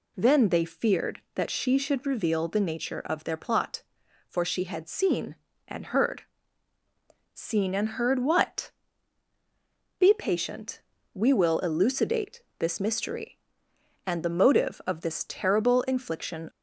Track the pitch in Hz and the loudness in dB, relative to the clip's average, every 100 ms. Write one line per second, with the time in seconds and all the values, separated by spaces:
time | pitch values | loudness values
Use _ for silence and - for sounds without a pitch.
0 | _ - 220 294 208 170 165 - 226 190 | _ 0 4 4 4 2 0 -2 0 2
1 | - - _ - 190 - - 269 - 277 | 0 -8 _ -6 -4 -4 0 0 0 -2
2 | 277 254 170 160 165 208 190 160 - 160 | -2 -2 0 0 0 0 0 -2 -6 -8
3 | - 151 - 160 - 220 - - _ _ | -6 -6 -4 -8 -2 -2 -2 -10 _ _
4 | _ _ _ - 175 - 175 170 160 - | _ _ _ -2 -2 -2 -4 -6 -8 -2
5 | 381 190 160 - _ _ _ - 170 262 | 0 0 -2 -12 _ _ _ -12 -2 0
6 | - - _ _ _ _ _ _ _ _ | 0 -4 _ _ _ _ _ _ _ _
7 | _ _ _ - - 214 190 196 220 226 | _ _ _ -20 -2 0 0 0 -2 -2
8 | 247 262 254 330 - - - _ _ _ | 0 0 2 2 0 -4 -14 _ _ _
9 | _ _ _ _ _ _ _ _ _ _ | _ _ _ _ _ _ _ _ _ _
10 | 359 427 254 175 - - 220 - _ _ | 6 6 2 -2 -4 -8 -12 -14 _ _
11 | _ 180 240 247 170 160 180 160 220 262 | _ 0 2 4 4 2 0 2 0 2
12 | 160 139 - - _ _ 170 - 202 - | 0 0 -4 -12 _ _ -6 -2 -4 -4
13 | - - - _ _ _ _ _ _ _ | -6 -8 -10 _ _ _ _ _ _ _
14 | - 175 170 170 226 226 - - - 160 | -6 -2 -2 4 4 6 0 -4 -6 -4
15 | 165 - - - 190 208 226 247 - 254 | -4 -6 -10 -4 0 2 4 2 0 -4
16 | - - - 160 165 _ | -4 -6 -6 -8 -10 _